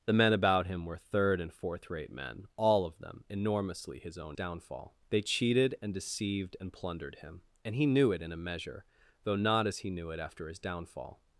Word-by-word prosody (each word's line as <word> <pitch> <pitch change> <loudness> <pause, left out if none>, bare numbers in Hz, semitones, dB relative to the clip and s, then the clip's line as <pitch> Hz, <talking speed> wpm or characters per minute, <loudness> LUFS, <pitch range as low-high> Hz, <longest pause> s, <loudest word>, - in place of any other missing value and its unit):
The 110 - +3
men 110 0 +8
about 95 -3 +5
him 90 -3 -5
were 85 0 -8
third 100 +1 +2
and 85 -1 -7
fourth - - -7
rate - - -7
men, 95 - -10
all 110 -3 +5
of 80 -1 -10
them - - -15
enormously 100 -2 -2
his - - -12
own 75 -4 -11
downfall. 85 0 -9
They 105 - +3
cheated 120 +5 +4
and 105 -2 -5
deceived 100 0 -3
and 95 -1 -8
plundered 85 -7 -8
him; 80 +4 -16 0.2
and 110 0 -5
he 150 +3 +4
knew 140 -1 +6
it 85 - -2
in 80 0 -8
a 85 - -8
measure, 85 -1 -7 0.4
though 105 - +1
not 110 +2 +4
as 100 - -2
he 100 - -6
knew 85 -3 -7
it 80 - -7
after - - -8
his 80 +4 -11
downfall. 90 -3 -9
95 Hz, 210 wpm, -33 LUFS, 85-105 Hz, 0.4 s, men